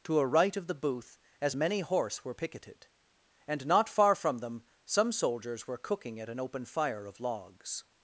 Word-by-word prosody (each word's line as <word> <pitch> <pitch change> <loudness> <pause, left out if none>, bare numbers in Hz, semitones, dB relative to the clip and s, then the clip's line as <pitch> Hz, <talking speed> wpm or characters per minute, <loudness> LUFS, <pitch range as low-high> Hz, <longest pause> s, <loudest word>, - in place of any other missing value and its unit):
To 160 -4 +4
a 140 - +4
right 170 +9 +5
of 185 -4 -5
the 180 - -2
booth 135 -4 -4 0.2
as 145 -2 0
many 165 +9 +1
horse 180 +1 0
were 125 - -6
picketed, 165 +6 -9 0.6
and 150 -3 -3
not 215 +7 +6
far 205 -1 +7
from 155 -9 +1
them 115 -1 -8 0.2
some 220 +2 +4
soldiers 120 - -2
were 125 - -5
cooking 120 - -5
at 110 0 -9
an 115 +2 -7
open 130 0 -5
fire 120 -9 -2
of 100 +1 -15
logs. 120 -3 -6
140 Hz, 195 wpm, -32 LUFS, 120-180 Hz, 0.6 s, far